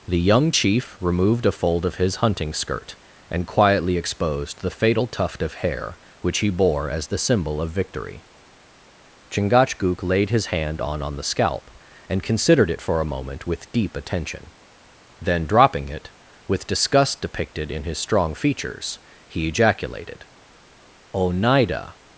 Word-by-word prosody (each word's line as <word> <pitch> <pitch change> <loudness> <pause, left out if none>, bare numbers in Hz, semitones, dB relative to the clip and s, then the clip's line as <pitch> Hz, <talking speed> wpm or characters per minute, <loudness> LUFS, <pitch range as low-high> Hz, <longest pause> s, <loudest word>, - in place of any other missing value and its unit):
The 90 -1 +1
young 105 - +5
chief 120 -5 +2
removed 95 +7 +2
a 100 - +4
fold 85 +1 0
of 90 - -2
his 95 +1 0
hunting 95 -9 0
skirt, - - -5 0.3
and 85 +1 -3
quietly 100 -4 +4
exposed 75 -4 -4
the - - -2
fatal 115 +2 +2
tuft - - -4
of - - -4
hair, - - -5 0.2
which 90 - 0
he 105 -1 +1
bore 85 -6 +1
as 80 0 -5
the - - -3
symbol 75 0 0
of 80 0 -4
victory. - - -6 1.0
Chingachgook 100 -4 +2
laid 95 +3 +1
his 115 -4 +1
hand 80 0 -3
on 75 -1 -4
on 70 0 -6
the 70 - -9
scalp, - - -1 0.4
and 95 -1 -2
considered 110 - +4
it - - -4
for 80 - -1
a 80 -1 -2
moment 65 0 -9
with - - -5
deep - - -1
attention. - - -7 0.7
Then 85 -2 0
dropping 70 -1 +5
it, 75 - -11 0.3
with - - -2
disgust 140 0 +3
depicted 75 -1 -6
in 75 -2 -6
his - - -5
strong 80 -2 +1
features, 145 - -3 0.3
he 80 -1 -4
ejaculated: 80 - 0 0.9
"Oneida!" 100 +8 +1
90 Hz, 150 wpm, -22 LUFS, 80-105 Hz, 1.0 s, young